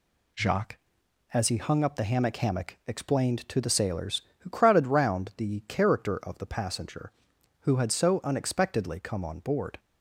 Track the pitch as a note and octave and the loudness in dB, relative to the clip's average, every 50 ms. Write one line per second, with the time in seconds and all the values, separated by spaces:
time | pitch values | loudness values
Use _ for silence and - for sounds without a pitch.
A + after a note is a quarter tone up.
0 | _ _ _ _ _ _ _ - G#2+ G2+ F#2 G2 A2 _ - _ _ _ _ _ | _ _ _ _ _ _ _ -2 0 0 0 0 -2 _ -14 _ _ _ _ _
1 | _ _ _ _ _ _ - A#2+ A2+ - A#2+ G#2+ - - D3+ D3+ E3+ F3 - - | _ _ _ _ _ _ 0 0 2 2 0 0 0 0 2 2 2 0 0 -2
2 | G#2+ G2 B2 B2+ B2 A#2 - - - A2 F#2+ F2 E2+ - - _ _ - A2 - | -2 0 2 2 2 0 0 0 -2 0 0 -2 -6 -8 -12 _ _ -10 -10 -10
3 | - - C#3+ C3+ B2+ B2 A#2+ A#2 - - - C3+ A#2+ B2 - - G#2+ F#2 E2+ E2+ | -2 0 0 2 2 0 0 -2 -6 -2 -4 -2 0 0 2 2 2 0 0 -4
4 | F2 G2+ - - _ _ _ _ - F#3 - - A#3 A3+ G#3+ F3 C#3 B2+ C3+ D3 | -4 -6 -6 -6 _ _ _ _ -14 -12 2 6 6 8 8 6 4 6 4 4
5 | C#3+ A2+ F#2 F#2 F#2 - _ - A2+ G2+ G#2 G#2 - - - - G3 G#3 C#3+ - | 4 4 2 0 -4 -6 _ -6 -4 -4 -4 -6 -8 -6 0 2 4 4 2 2
6 | - G#2+ F#2 - - F#2+ F2 - - - - - G2+ F#2 - - E2 - - - | 0 -4 -4 -4 -6 -10 -10 -10 -10 -8 -6 -6 -4 -6 -6 -8 -10 -12 -12 -16
7 | - - _ _ _ _ _ _ _ _ _ _ _ D3 C3+ B2+ B2 A2 - - | -16 -16 _ _ _ _ _ _ _ _ _ _ _ 0 2 2 2 0 0 2
8 | - F3 F#3+ F3 - C#3 C#3 B2 - - - - F#3+ F#3+ - A#2 F#2 F2 D#2 F#2+ | 4 2 2 2 0 -2 -2 -2 -4 -4 0 0 0 0 0 -4 -2 -2 -8 -8
9 | - - A#2 G2 F2+ D#2+ D#2+ E2 - B2+ C#3+ C3+ F#2 D#2+ - - _ _ _ _ | -8 -6 -6 -6 -4 -6 -8 -8 -4 -4 -4 -2 -4 -6 -10 -14 _ _ _ _